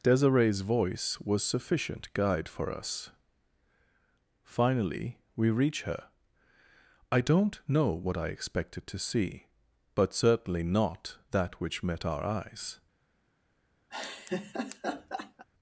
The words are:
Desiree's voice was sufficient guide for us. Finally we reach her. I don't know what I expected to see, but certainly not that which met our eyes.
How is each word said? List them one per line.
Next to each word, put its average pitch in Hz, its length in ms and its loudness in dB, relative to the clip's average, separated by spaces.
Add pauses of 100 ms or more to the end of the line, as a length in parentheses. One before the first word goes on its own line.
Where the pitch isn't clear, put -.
Desiree's 123 580 6
voice 98 600 -2
was 101 220 0
sufficient - 680 -2
guide 95 360 0
for - 220 -6
us. - 400 -10 (1300)
Finally 120 760 0 (160)
we 113 140 4
reach 131 340 0
her. - 260 -8 (1000)
I 123 100 4
don't 190 460 2
know 139 240 4
what 87 260 -2
I 82 100 -2
expected - 600 -6
to 98 120 -8
see, - 460 -4 (500)
but 98 180 2
certainly 95 500 2
not 90 560 0 (120)
that 92 300 -2
which 85 220 -6
met 87 220 -4
our 78 180 -2
eyes. - 580 -8 (2750)